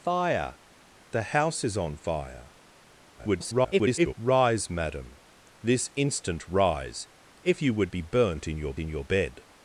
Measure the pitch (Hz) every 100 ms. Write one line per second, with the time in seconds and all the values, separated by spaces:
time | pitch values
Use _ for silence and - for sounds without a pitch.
0 | 175 180 175 117 67 - - - - -
1 | - 117 104 147 160 - 127 98 82 76
2 | - 78 67 64 62 - - - - -
3 | - - 107 92 - 117 127 190 - 127
4 | 170 - 117 131 123 113 - 85 80 71
5 | 62 - - - - - 110 127 - -
6 | 143 - - 82 - 95 95 73 64 57
7 | - - - - 175 175 143 107 92 90
8 | 80 123 113 76 82 78 73 67 80 78
9 | 69 95 78 - - -